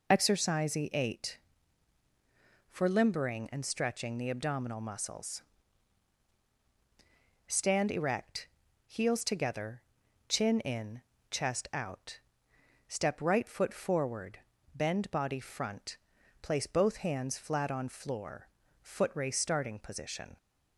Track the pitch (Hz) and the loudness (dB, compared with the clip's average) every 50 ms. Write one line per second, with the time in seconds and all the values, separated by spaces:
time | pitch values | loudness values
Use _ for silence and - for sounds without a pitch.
0 | _ _ 196 196 - - 202 180 - - 165 156 156 151 - 156 147 - - 147 | _ _ 4 6 6 4 2 2 2 0 2 2 0 0 0 -2 -2 0 0 0
1 | 131 113 - _ - - - - _ _ _ _ _ _ _ _ _ _ _ _ | 0 0 -2 _ -8 -10 -10 -12 _ _ _ _ _ _ _ _ _ _ _ _
2 | _ _ _ _ _ _ _ _ _ _ _ _ _ _ - - 185 180 185 214 | _ _ _ _ _ _ _ _ _ _ _ _ _ _ -2 2 2 4 6 6
3 | 226 226 180 160 135 123 117 110 110 - - 139 135 - - - 147 123 - - | 6 6 4 2 0 0 -2 -4 -6 -6 -6 -4 -4 -4 -2 0 -2 -2 -2 -4
4 | - 117 117 117 123 127 127 123 139 151 143 135 123 120 113 110 110 110 101 101 | -6 -4 -4 -2 -2 -2 -2 -2 -2 -2 0 0 -2 -4 -4 -4 -4 -6 -6 -6
5 | - - - - - - - - _ _ _ _ _ _ _ _ _ _ _ _ | -8 -8 -8 -10 -10 -10 -10 -10 _ _ _ _ _ _ _ _ _ _ _ _
6 | _ _ _ _ _ _ _ _ _ _ _ _ _ _ _ _ _ _ _ _ | _ _ _ _ _ _ _ _ _ _ _ _ _ _ _ _ _ _ _ _
7 | - _ _ _ _ _ _ _ _ - - - - 196 190 196 202 214 - 185 | -20 _ _ _ _ _ _ _ _ -2 -2 2 4 4 4 4 4 2 0 0
8 | 151 139 120 104 - - _ - - _ _ _ _ _ _ _ _ _ - - | 0 0 0 0 -4 -8 _ -10 -10 _ _ _ _ _ _ _ _ _ -2 2
9 | 220 233 233 226 - - 220 160 143 123 113 110 104 110 123 123 _ _ _ _ | 2 2 2 2 0 -2 0 0 0 -2 0 -4 -6 -8 -8 -12 _ _ _ _
10 | _ _ _ _ _ _ - - 214 220 226 220 - 135 120 113 110 104 110 123 | _ _ _ _ _ _ 2 2 4 4 4 2 0 -2 -4 -4 -4 -8 -10 -12
11 | _ _ _ _ _ _ - - 151 127 123 - - - - 147 117 95 92 _ | _ _ _ _ _ _ -4 0 0 0 0 -2 -6 -4 -4 -4 -4 -6 -8 _
12 | _ - - - _ _ _ _ _ _ _ _ _ _ _ _ _ _ - - | _ -16 -16 -16 _ _ _ _ _ _ _ _ _ _ _ _ _ _ -2 2
13 | - 151 143 - 147 165 190 233 240 - - - 196 - - - - - 185 165 | 2 2 2 2 2 4 4 4 2 -2 0 0 0 0 0 -8 0 2 4 4
14 | 143 123 117 107 92 95 107 - _ _ _ _ _ _ - 143 151 156 175 202 | 4 2 -2 -4 -6 -8 -12 -18 _ _ _ _ _ _ -4 0 2 2 2 2
15 | 202 - - 151 139 135 135 131 123 - - - 135 107 101 - _ - - - | 0 0 0 0 0 0 -2 -4 -6 -10 -6 -4 -4 -4 -4 -8 _ -12 -14 -14
16 | _ _ _ _ _ _ _ _ - - 156 143 - - - 165 196 220 - - | _ _ _ _ _ _ _ _ -2 0 0 0 0 2 4 4 4 4 2 0
17 | - 180 143 131 127 135 - - - - 151 147 143 139 139 131 127 123 - - | -2 -2 0 0 -2 -4 -4 -6 -4 -2 0 0 0 0 -2 -4 -4 -6 -8 -8
18 | - 139 131 107 101 82 - 104 - _ _ _ _ _ _ _ _ - - - | -4 -4 -4 -4 -4 -8 -10 -12 -14 _ _ _ _ _ _ _ _ -18 0 0
19 | 196 - - 156 135 131 127 - - - 165 151 135 117 107 101 - - 98 - | 0 2 2 -2 -4 -2 0 -2 0 2 0 0 0 -2 -6 -8 -10 -10 -10 -10
20 | 78 - - - - 50 - _ _ _ _ _ _ _ _ | -8 -8 -8 -10 -10 -14 -16 _ _ _ _ _ _ _ _